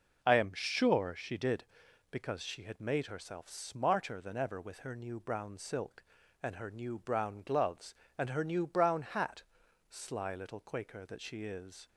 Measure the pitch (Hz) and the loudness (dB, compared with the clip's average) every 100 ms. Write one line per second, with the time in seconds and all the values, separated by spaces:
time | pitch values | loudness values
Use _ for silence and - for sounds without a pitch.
0 | _ _ - 120 101 92 - - 254 143 | _ _ 8 8 8 -2 -2 4 6 6
1 | 90 82 - 117 127 113 - - - - | 4 -6 -6 0 2 0 -4 -20 -20 -20
2 | _ - - 92 - - 101 110 107 147 | _ -6 -4 -4 -6 -8 -10 -6 0 0
3 | 123 98 - 90 - - - 120 139 190 | 0 -8 -8 -12 -10 -12 -10 0 2 2
4 | - 98 95 107 131 95 95 87 135 120 | 0 -8 -6 -2 -2 -4 -8 -10 -10 -8
5 | 120 117 110 110 104 98 - 139 107 - | -6 -6 -2 -2 -4 -10 -4 -2 -2 -10
6 | _ _ _ _ 123 92 110 110 120 113 | _ _ _ _ -6 -4 -8 -6 -6 -6
7 | - 113 107 104 95 143 104 85 - - | 0 2 2 -4 2 4 4 2 -14 -18
8 | - - 131 135 160 175 160 180 170 165 | -14 -4 -2 0 0 0 2 6 6 4
9 | 143 214 175 - - _ _ _ _ - | -2 -2 -2 -4 -20 _ _ _ _ -14
10 | - 117 95 92 95 107 - 131 104 107 | -6 -2 -2 -4 -8 -10 -6 -6 -6 -10
11 | 95 - - 113 107 95 95 - - | -10 -10 -8 -6 -4 -6 -8 -16 -20